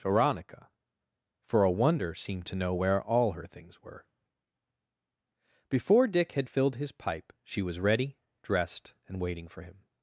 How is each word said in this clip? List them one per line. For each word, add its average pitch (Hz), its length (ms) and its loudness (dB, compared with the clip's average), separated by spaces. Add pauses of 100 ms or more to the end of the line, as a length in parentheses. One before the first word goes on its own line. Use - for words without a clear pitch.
Veronica 104 680 0 (720)
for 107 220 2
a 95 80 6
wonder 107 440 0
seemed 92 320 -8
to - 80 -8
know 92 180 0
where 95 280 2
all 113 320 0
her 82 120 -10
things - 380 -20
were. - 240 -18 (1600)
Before 220 380 4
Dick 175 240 0
had 135 180 -4
filled 135 300 0
his 143 160 -8
pipe - 400 -8 (100)
she - 180 -6
was 90 200 -4
ready 113 360 0 (240)
dressed - 520 -2 (140)
and 95 140 -6
waiting 85 280 -6
for - 120 -16
him. 90 180 -18 (240)